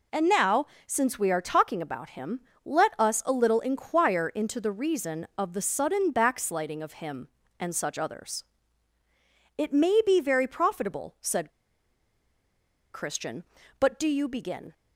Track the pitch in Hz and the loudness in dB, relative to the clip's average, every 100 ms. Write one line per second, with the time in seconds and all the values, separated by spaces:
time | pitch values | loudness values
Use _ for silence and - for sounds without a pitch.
0 | _ 311 330 403 190 226 294 - - - | _ 0 4 4 4 2 0 -14 -6 0
1 | 262 - 196 180 - 339 440 190 156 123 | 0 2 2 2 4 4 4 0 -6 -8
2 | 156 - 135 254 _ _ - 294 427 - | -10 -12 -8 -8 _ _ 0 4 4 4
3 | 214 220 - 262 233 226 254 269 - 330 | 0 2 -2 2 2 2 0 -6 0 2
4 | 311 180 165 - 214 240 208 196 302 311 | 2 2 -2 -4 -4 -4 -6 -4 -4 -4
5 | 165 160 - - 190 190 - - 294 403 | -4 -8 -8 -6 -6 -4 -4 -2 0 2
6 | 381 254 233 254 - 160 156 156 156 - | 2 4 2 2 -6 -4 -6 -8 -10 -10
7 | 156 135 - _ _ _ 175 165 151 143 | -10 -10 -14 _ _ _ -6 -4 -4 -4
8 | 151 - - - _ _ _ _ _ _ | -6 -8 -10 -12 _ _ _ _ _ _
9 | _ _ _ _ _ - 302 285 339 427 | _ _ _ _ _ -6 0 2 4 4
10 | 440 381 277 262 262 - 359 - 196 151 | 6 2 4 0 0 0 -2 0 -6 -6
11 | - _ - 190 156 _ _ _ _ _ | -14 _ -4 -4 -4 _ _ _ _ _
12 | _ _ _ _ _ _ _ _ _ - | _ _ _ _ _ _ _ _ _ -12
13 | 151 - 151 120 - _ - _ 269 269 | -10 -8 -8 -10 -14 _ -20 _ 0 0
14 | 311 277 285 247 180 139 - _ _ | -2 -2 -4 -6 -8 -10 -12 _ _